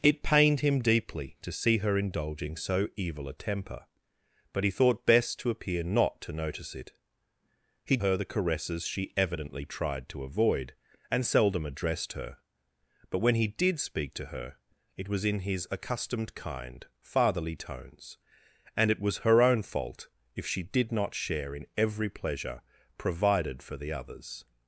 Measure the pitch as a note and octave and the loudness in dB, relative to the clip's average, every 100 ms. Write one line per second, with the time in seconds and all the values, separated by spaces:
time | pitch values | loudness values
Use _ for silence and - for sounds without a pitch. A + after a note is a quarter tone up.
0 | D3 D3 - D3+ D3+ D3 D3 C#3 A#2 A2+ | 4 4 4 6 6 4 2 2 4 4
1 | - D#2 C#2 - - - A#2 A2 G#2 G2 | 2 -6 -8 -8 -10 -2 2 2 2 2
2 | G2+ F2 D#2 D#2 D2+ D#2+ - F#2+ G2+ - | 0 -2 -4 -4 -6 -6 -2 0 0 -2
3 | F2+ D2+ C#2 C2+ - G2+ - - - _ | -4 -4 -8 -6 -4 -4 -6 -12 -14 _
4 | _ _ _ _ _ G2+ G2 - B2+ A#2+ | _ _ _ _ _ 0 0 4 4 4
5 | - A#2 - - A#2+ A2 - F2 E2+ A2 | 6 6 4 -4 -4 -2 -2 -2 2 4
6 | G2 - - D#2 D#2+ - - C2 - _ | 2 0 -10 -4 -4 -6 -10 -12 -12 _
7 | _ _ _ _ _ _ _ _ - C3 | _ _ _ _ _ _ _ _ -2 0
8 | G2 F#2+ G2 A2 F2 D#2 - E2+ - - | 2 0 0 0 0 0 -2 -6 -4 -4
9 | F#2+ - F#2 D#2 D2 C2+ D2 - D#2 C2+ | -4 0 0 -2 -6 -8 -8 -4 -2 -2
10 | B1+ C#2 C2+ E2 A2+ D2+ B1+ - _ _ | -6 -8 -6 2 2 2 -4 -14 _ _
11 | _ B2 B2 C3 G#2 F#2+ D2+ C#2+ E2 E2 | _ -2 2 4 4 2 -4 -2 -2 -2
12 | - D2+ B1 - _ _ _ _ _ _ | -6 -8 -10 -12 _ _ _ _ _ _
13 | _ F#2 A#2 A#2 A2 - F3+ F3 - D#2+ | _ 2 4 4 0 2 0 0 -4 -4
14 | C#2+ - D2 C2 B1 - _ _ _ - | -4 -6 -8 -8 -8 -12 _ _ _ -10
15 | G2 G2+ G#2 G2+ F#2+ F#2+ - G2 - B2 | -4 0 0 0 -2 -4 -4 -8 -4 -6
16 | - A2 A2+ - E2 C2+ B1 B1 - _ | -4 -4 -4 -6 -8 -6 -8 -14 -18 _
17 | - C3+ A#2+ F2+ D#2+ E2 - C2 C2 - | -2 4 4 2 -4 -6 -8 -10 -12 -18
18 | - - _ _ _ _ - - A2 A2 | -20 -20 _ _ _ _ -10 0 0 2
19 | G2+ - A2+ A2+ B2 A#2+ - D2 B1 - | 0 0 4 6 6 4 0 -4 -6 -10
20 | - _ _ - - - F2 C3 A2+ A2+ | -20 _ _ -10 -6 -6 0 0 0 0
21 | G2+ - - D#2 C#2+ C#2+ - - A2 G#2 | -2 -4 -4 -4 -4 -8 -6 0 0 0
22 | G#2+ - D#2+ C#2+ - B1 _ _ _ - | -4 -2 -4 -4 -6 -10 _ _ _ -4
23 | G2 E2+ G2+ G2 D2+ C2 - C#2+ D2 D2 | -4 2 4 4 0 -6 -10 -8 -4 -6
24 | B1+ B1+ - - - _ | -8 -14 -14 -16 -18 _